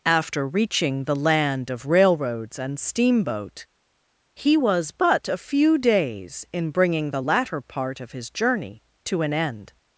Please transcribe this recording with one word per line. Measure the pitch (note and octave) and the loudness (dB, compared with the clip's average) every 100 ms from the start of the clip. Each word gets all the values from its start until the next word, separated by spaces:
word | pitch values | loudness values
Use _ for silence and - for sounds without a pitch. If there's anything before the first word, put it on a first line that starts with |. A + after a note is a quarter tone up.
After | E3 E3 D#3 D3 C#3 | 2 2 0 -4 -2
reaching | F3+ A3 - D#3 C3+ | -2 -2 0 -2 -2
the | C3+ | -2
land | C#3+ D3+ D#3 D3 C3+ B2+ | 0 2 2 2 -2 -4
of | B2 | -8
railroads | C3+ F3 F#3+ E3 C3 A#2 A2+ - | 2 4 6 4 -2 -4 -8 -8
and | C3+ C#3+ | -6 -6
steamboat, | - - B3 A#3+ D#3 G#2+ G2+ - - _ _ _ _ _ _ | -4 0 2 2 0 -4 -8 -14 -20 _ _ _ _ _ _
he | - C#4+ D#4 | -2 2 4
was | A#3+ F3+ D#3 | 4 2 -2
but | - F4 G#3+ - | 0 2 2 0
a | - | -6
few | - C#4+ D4+ D#4+ | -2 2 4 4
days | B3 G#3 C#3 G#2 F2+ - - | 4 2 0 -6 -12 -16 -10
in | F3+ D#3+ | -4 -2
bringing | E3 F3+ D#3+ D3+ | 2 2 2 -2
the | C#3 | -2
latter | C3 F#3+ B3+ D#3 | 0 0 0 -8
part | - C#3+ C3 C3 | -6 -6 -6 -6
of | B2 | -12
his | C3 A#2 | -12 -10
journey | - A#3 A#3+ G#2 A2 _ _ - | -2 0 0 -6 -14 _ _ -6
to | F3 | -2
an | D3+ | 0
end. | D3 D#3+ A2 F#2+ _ _ | 0 -2 -6 -16 _ _